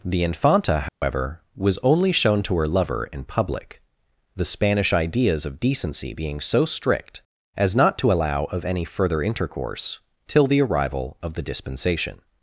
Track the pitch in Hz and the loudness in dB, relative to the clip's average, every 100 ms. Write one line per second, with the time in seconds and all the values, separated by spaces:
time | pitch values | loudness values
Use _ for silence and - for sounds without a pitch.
0 | 92 87 85 82 143 190 - 76 69 _ | -2 0 0 2 2 4 2 -2 -2 _
1 | 69 65 65 76 _ - 98 92 127 160 | -4 -2 -6 -8 _ -2 0 2 2 4
2 | 190 - 110 104 - 87 78 90 80 58 | 2 2 2 2 2 0 2 2 0 -4
3 | 57 71 67 - 98 62 - - _ _ | -6 -10 -6 -4 -2 -4 -10 -20 _ _
4 | _ _ _ - 90 - 104 104 98 87 | _ _ _ -4 -4 0 2 2 2 2
5 | 82 107 117 80 76 67 127 139 82 71 | 0 0 0 0 -4 -2 -2 0 -2 -4
6 | 62 64 76 71 - 120 156 - 135 95 | -6 -6 -6 -4 0 2 2 0 0 -2
7 | - - _ _ _ - 98 110 170 - | -4 -20 _ _ _ 0 2 4 2 2
8 | 123 87 78 71 78 92 85 90 85 - | 2 2 0 -2 -2 -4 -2 -4 -4 0
9 | 90 80 82 117 85 - 60 50 - - | 0 2 0 -2 -4 -4 -8 -6 -6 -8
10 | _ _ - 151 135 143 131 78 69 67 | _ _ 2 4 4 4 2 2 0 -2
11 | 65 - 85 78 69 65 - 67 90 82 | -6 -8 -8 -6 -4 -6 -6 -4 0 0
12 | - 50 _ _ | -2 -8 _ _